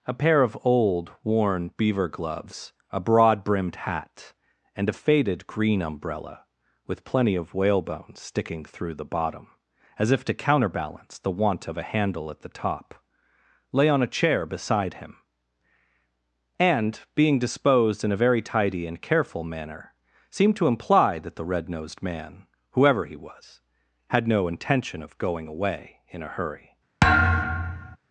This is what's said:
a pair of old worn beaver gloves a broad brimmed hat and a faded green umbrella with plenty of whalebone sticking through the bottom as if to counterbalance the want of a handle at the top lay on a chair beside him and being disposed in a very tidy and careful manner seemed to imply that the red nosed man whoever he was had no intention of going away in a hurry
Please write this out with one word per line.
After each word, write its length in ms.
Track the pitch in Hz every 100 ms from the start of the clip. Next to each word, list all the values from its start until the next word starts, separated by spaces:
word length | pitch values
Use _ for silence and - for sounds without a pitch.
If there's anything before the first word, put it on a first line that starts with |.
| -
a 80 |
pair 260 | 123 160 156
of 160 | 123 -
old 480 | 127 123 107 87 85 -
worn 480 | 107 110 104 90 87 -
beaver 300 | 107 98 87
gloves 680 | - 80 80 - - - _ _
a 100 | 98
broad 420 | 92 113 113 107
brimmed 320 | 98 101 90
hat 580 | - - 82 78 - - _ _ _ _ -
and 120 | 101
a 40 |
faded 520 | - - 151 110 90 -
green 340 | - 107 104
umbrella 600 | 82 76 82 78 73 - _ _ _ _ -
with 160 | 92
plenty 320 | - 131 120
of 180 | 90 80
whalebone 640 | 95 98 101 82 80 -
sticking 500 | - - - - 82
through 300 | 76 - 87
the 100 | 76
bottom 440 | 73 85 82 - - _ _ _ _ -
as 140 | 107
if 100 | 131
to 100 | -
counterbalance 840 | 107 - 147 104 82 78 80 _ -
the 140 | 98
want 340 | 90 107 90 -
of 100 | 82
a 60 |
handle 480 | 82 110 101 82 78
at 100 | 76
the 80 | -
top 460 | - 98 76 _ - _ _ _ _ _ _ _
lay 160 | 131 151
on 120 | 139
a 120 | 120
chair 340 | - 165 117 78
beside 480 | 90 - 107 92
him 240 | - 78 - _ _ _ _ _ _ _ _ _ _ _ _ _ -
and 400 | 180 135 107 110 - -
being 240 | 156 135
disposed 640 | 120 - 143 131 113 104
in 80 | 107
a 100 | 101
very 180 | 123 120
tidy 460 | 110 113 101 90 85
and 160 | 82
careful 400 | - 160 - 85
manner 520 | 82 80 78 76 - _ _ _ _
seemed 240 | - 208
to 140 | 208 160
imply 500 | 113 - 196 120 82
that 160 | 80
the 100 | -
red 240 | 82 90 82
nosed 320 | 85 78 -
man 460 | 95 82 78 87 _ _ _
whoever 340 | - 143 117
he 120 | 73 76
was 460 | 76 - - - _ _ _ _ _
had 180 | 120 113
no 180 | 107 90
intention 560 | 85 - 135 - 82
of 160 | 76 _
going 300 | 98 82 80
away 540 | 80 98 80 - _ _
in 160 | 87
a 60 | 78
hurry 480 | - 82 73 _ _ _ _ - - - - 740 - - - - - _